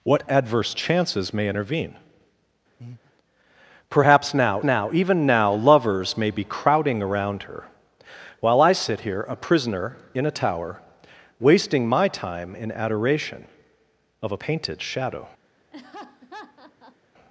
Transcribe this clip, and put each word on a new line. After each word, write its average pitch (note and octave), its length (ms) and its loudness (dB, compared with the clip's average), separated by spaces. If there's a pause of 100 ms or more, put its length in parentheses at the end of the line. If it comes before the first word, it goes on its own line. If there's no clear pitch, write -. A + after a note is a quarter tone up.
What C3 240 2
adverse A#2+ 460 0
chances D#3+ 600 -2
may G#2 140 -2
intervene? G2+ 480 -4 (1900)
Perhaps C#3+ 440 6
now A2+ 300 2
now, A2+ 300 0
even F3 340 2
now, A2 260 4
lovers A2 640 4
may G#2+ 140 0
be G2 140 -6
crowding C#3+ 580 0
around G2+ 400 -4
her, - 240 -16 (760)
while A#2+ 220 4
I F3 100 6
sit A#2 280 -2
here, G2 280 -6
a B2 80 -8
prisoner A#2+ 600 -2 (160)
in B2+ 100 -2
a D3+ 60 0
tower, F2+ 500 -6 (580)
wasting C#3 480 4
my D#3 220 2
time F2 460 -10
in A2 180 -10
adoration A2 720 -4 (760)
of G#2 100 -6
a F#2+ 60 -8
painted D3 440 -8
shadow." B2 480 -8 (2000)